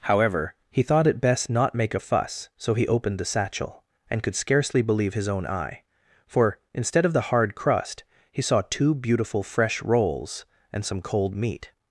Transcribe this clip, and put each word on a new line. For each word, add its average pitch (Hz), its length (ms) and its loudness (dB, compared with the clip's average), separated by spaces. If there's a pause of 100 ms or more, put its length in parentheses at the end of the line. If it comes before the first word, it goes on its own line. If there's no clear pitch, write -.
However, 101 540 2 (140)
he - 140 0
thought 156 240 4
it 147 140 2
best 123 280 0
not 123 260 2
make 113 180 0
a 95 60 -2
fuss, - 580 -2
so - 160 -2
he 117 140 2
opened 101 320 0
the 90 60 -4
satchel, - 580 -4 (260)
and 113 140 -2
could 101 120 -2
scarcely 139 460 2
believe 107 320 0
his 101 140 -4
own 98 180 -4
eye, 87 380 -8 (420)
for, 113 340 2 (140)
instead 165 320 0
of 170 80 0
the 139 80 2
hard 113 340 0
crust, - 480 -2 (280)
he - 100 -6
saw 117 200 2
two 147 340 0
beautiful 113 480 0
fresh - 380 0
rolls 95 640 -2 (260)
and 104 140 -4
some 95 160 -6
cold 98 340 -2
meat. 104 360 -6 (180)